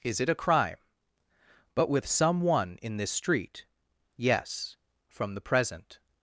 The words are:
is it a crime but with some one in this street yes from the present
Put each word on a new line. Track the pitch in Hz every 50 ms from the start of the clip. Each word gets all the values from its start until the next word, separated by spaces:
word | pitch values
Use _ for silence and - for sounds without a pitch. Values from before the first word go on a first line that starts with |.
| -
is | 120 107 -
it | 131 151
a | 165
crime | - - 180 165 151 113 82 87 _ _ _ _ _ _ _ _ _ _ _ _ _ _ _ _ _ _ _ _
but | 127 - -
with | 139 135 -
some | - - - 160 165 175 180
one | 175 175 160 131 95 90 90 -
in | - 113 110
this | 104 104 -
street | - - - - 170 113 87 _ - - - _ _ _ _ _ _ _ _ _ _
yes | - 120 127 117 - - - - - - - - _ _ _ _ _ _ _
from | _ - 113 101 98
the | 101
present | _ - 131 127 123 - 87 82 _ _ - _ _ _ _ _